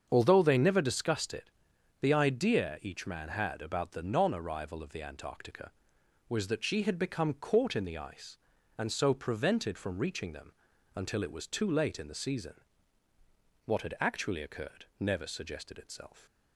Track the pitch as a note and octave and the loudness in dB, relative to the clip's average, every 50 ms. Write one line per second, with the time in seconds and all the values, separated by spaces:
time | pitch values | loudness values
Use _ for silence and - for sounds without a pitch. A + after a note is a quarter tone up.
0 | _ _ B2+ B2 A2+ D3 F#3 G3 F3 D3+ C3+ B2+ C3 F#3+ F#3+ G3 C#3+ B2 - - | _ _ 4 6 8 10 8 8 8 8 6 6 6 6 4 4 2 2 -2 0
1 | - - D#3+ - - - - - - _ _ _ _ _ _ _ _ _ _ _ | 0 0 -2 -2 -2 -8 -8 -10 -12 _ _ _ _ _ _ _ _ _ _ _
2 | - C3+ D3 D3+ D3 C#3+ C3 A#2+ F3 A3 A#3+ D#3+ F#2+ D2+ D2 E2 - G2+ F2 - | 2 4 6 6 6 4 4 2 2 4 4 4 2 0 -6 -6 -8 -8 -8 -6
3 | - F#2 F2 D#2+ D#2 D#2+ F2 G#2 G#2+ F2 C#2 - - F2 F#2 F2 E2+ - - - | -6 -6 -6 -6 -6 -6 -2 -2 -2 -2 -2 -6 -6 -4 -2 -2 -4 -4 -6 -6
4 | E2 F#2 A2 D#3+ G3 F#3 A2+ E2+ E2 E2+ D#2 D#2 D2+ D2+ E2 D#2+ D#2 - - D#2+ | -4 0 2 4 4 2 0 -2 -4 -4 -4 -6 -6 -6 -8 -10 -10 -10 -10 -10
5 | D2+ D2 C#2 - - C#2+ B1 - - - - - - - _ _ _ _ _ _ | -10 -10 -10 -10 -10 -12 -10 -10 -14 -14 -12 -12 -16 -16 _ _ _ _ _ _
6 | _ _ _ _ _ _ A#2+ A2+ F#2+ F#2 A2+ - - - F#3+ G#3+ G3+ G#3+ F#3+ E3+ | _ _ _ _ _ _ -2 -2 0 -2 -2 -2 0 0 0 0 0 0 0 0
7 | F#3 - - - D#3+ D#3 C#3 - - - - A3 C4 - - A#2+ F#2+ F2 E2 D#2 | -2 -2 0 0 0 0 0 -4 -2 4 4 4 4 4 -2 -2 -2 -2 -6 -8
8 | C#2+ C#2 - - - - - _ _ _ _ _ _ _ _ - A2 A2 - - | -10 -10 -12 -16 -18 -18 -18 _ _ _ _ _ _ _ _ -6 -4 -4 0 2
9 | D3 C#3 B2+ C3+ - - A#2 G#2+ A#2+ F3 A#3 A3+ - G#2+ F#2 - - G2 F2+ F#2 | 2 2 2 2 0 -4 -2 0 2 2 2 2 0 -4 -6 -4 -6 -6 -4 -2
10 | B2+ F#3 F3+ - - F2 D2+ C#2+ C#2+ C#2 _ _ _ _ _ _ _ _ _ - | -4 -4 -4 -6 -8 -8 -8 -12 -16 -18 _ _ _ _ _ _ _ _ _ -6
11 | F#2+ - - G#2+ G2 D#2 D#2 E2 - - - - G#3+ G3+ D3 D3+ D#3 A2+ E2+ - | -6 -2 -2 -2 -2 -4 -6 -10 -10 -8 -4 -2 0 0 2 2 0 0 -2 -6
12 | D#2 D2 D2+ - - C3+ C#3 A#2+ F2 D2+ - _ _ _ _ _ _ _ _ _ | -10 -10 -10 -6 -4 -4 -4 -4 -6 -10 -16 _ _ _ _ _ _ _ _ _
13 | _ _ _ _ - _ _ _ _ _ _ _ _ - A2 G2+ - - - - | _ _ _ _ -20 _ _ _ _ _ _ _ _ 0 0 0 0 -4 -4 -2
14 | C#3+ A#3+ - - - - F#2 D#2 D2 - - - D2+ - - - - _ _ _ | -2 -2 -2 -2 -4 -4 -2 -4 -6 -8 -8 -10 -10 -10 -10 -18 -20 _ _ _
15 | G2+ G2+ G2 E2+ D2+ - - - D#2+ - D#2 D2 - - - - - - - - | 2 2 2 0 -2 -8 -8 -10 -8 -8 -8 -10 -10 -14 -14 -16 -14 -14 -14 -14
16 | - - - - - _ _ _ _ _ _ | -14 -18 -18 -20 -20 _ _ _ _ _ _